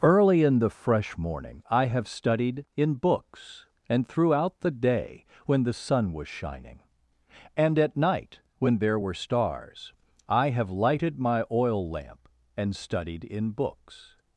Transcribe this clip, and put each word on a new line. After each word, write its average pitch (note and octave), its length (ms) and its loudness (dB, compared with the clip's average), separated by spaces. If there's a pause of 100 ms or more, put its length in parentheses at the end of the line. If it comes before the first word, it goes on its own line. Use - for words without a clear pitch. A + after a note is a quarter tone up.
Early F#3 380 6
in C#3 160 6
the A2+ 140 4
fresh - 480 0
morning E2 520 -6
I B2+ 180 2
have A#2 200 -2
studied B2 580 -2 (120)
in D3+ 180 2
books, - 720 -4 (240)
and A#2+ 180 0
throughout E3 540 0
the F3+ 100 -2
day A#2+ 540 -2 (200)
when C3+ 200 2
the A#2+ 80 0
sun A2+ 400 -2
was D2+ 160 -8
shining; C2+ 500 -12 (800)
and D#3 200 2
at D3+ 200 2
night D#3 420 -2 (200)
when B2 200 2
there G#2+ 200 2
were G2 180 -4
stars, - 760 -4 (360)
I B2+ 220 2
have A2+ 180 -2
lighted C#3 480 0
my A#2+ 320 -2
oil A2+ 400 0
lamp D2+ 400 -12 (260)
and G2+ 200 -2
studied E2+ 480 -6
in G#2+ 280 -6
books. - 680 -8 (180)